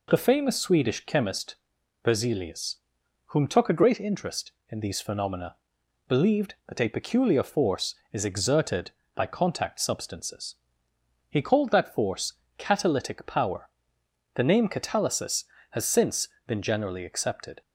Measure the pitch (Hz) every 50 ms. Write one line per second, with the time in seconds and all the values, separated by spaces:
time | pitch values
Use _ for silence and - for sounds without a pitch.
0 | _ - 170 160 - - 262 294 285 262 220 - - - 185 156 127 113 - -
1 | - - - 151 117 98 92 - - - - _ _ _ _ _ _ _ _ _
2 | _ 120 117 107 113 123 113 95 90 80 78 - - - - _ _ _ _ _
3 | _ _ _ _ _ _ - 151 143 - - 240 240 - 175 151 - 247 247 -
4 | 196 214 196 - - 90 - - - - _ _ _ _ 113 110 104 101 95 -
5 | - - 104 104 101 98 95 90 90 90 - _ _ _ _ _ _ _ _ _
6 | _ _ 131 127 165 220 214 208 208 - - _ _ - - - 123 110 - -
7 | - - - 247 269 233 156 123 107 - - 156 135 101 90 - - - - _
8 | _ _ - 107 92 104 92 101 92 123 139 156 151 - - 107 104 - _ _
9 | _ _ _ - 95 - - - 180 180 - - - - _ - - - 113 -
10 | - - - 85 - - - - - - - _ _ _ _ _ _ _ _ _
11 | _ _ _ _ _ _ - 151 - - 254 285 294 226 - 190 - - - -
12 | 113 95 90 - - - - _ _ _ _ - - - 202 - - 180 147 127
13 | - - 123 - - - - 151 123 98 85 - - _ _ _ _ _ _ _
14 | _ _ _ _ _ _ _ - 123 139 190 233 233 185 - 127 - - - 220
15 | 185 131 - - - - - - - _ _ - _ _ - 117 - - - -
16 | 131 113 - - - - _ _ _ - 110 104 95 - 107 107 107 95 90 92
17 | 90 90 - - - 104 - - - - 71 - _ _